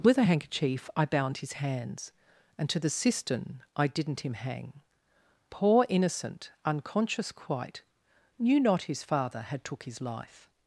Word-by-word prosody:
With 245 +4 +9
a 260 - +7
handkerchief 150 - +2
I 155 - +4
bound 140 -2 0
his 140 - -7
hands, 135 -4 -5 0.4
And 155 -3 -2
to 170 - +2
the 160 -1 +1
cistern 215 - 0
I 145 0 +4
didn't 150 +1 -3
him 140 -4 -4
hang; 130 +5 -8 0.7
Poor 220 +5 +6
innocent, 180 -2 0
unconscious 205 - -1
quite, - - -6 0.6
Knew 255 +4 +5
not 200 -9 +4
his 150 -6 -4
father 130 -6 -1
had 130 +3 -8
took 145 - -8
his 120 -4 -11
life. 120 -3 -9
150 Hz, 150 wpm, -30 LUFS, 130-185 Hz, 0.7 s, With